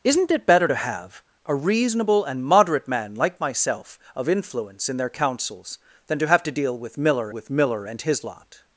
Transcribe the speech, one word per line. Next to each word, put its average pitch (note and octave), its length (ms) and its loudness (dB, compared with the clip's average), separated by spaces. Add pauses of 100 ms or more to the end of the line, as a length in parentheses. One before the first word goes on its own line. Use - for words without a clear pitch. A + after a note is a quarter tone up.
Isn't D#4+ 280 2
it D#4 140 0
better F3 220 6
to C3+ 100 0
have F#2+ 480 -8 (220)
a D3+ 100 0
reasonable G#3+ 680 2
and C3 220 -6
moderate E3 420 4
man A2 280 -4
like C#3 240 -2
myself C3 580 -4 (180)
of C3+ 140 -4
influence A#2+ 580 -4
in C3 100 -4
their B2+ 120 -2
councils A#2+ 680 -6 (280)
than D3+ 120 -4
to D3+ 80 0
have E3 160 4
to D#3 80 -4
deal B2+ 260 -2
with A#2 200 -10
Miller C3+ 340 0
with G#2+ 200 -10
Miller C3 360 0
and A2 160 -10
his D3+ 240 -2
lot?" - 380 -16 (140)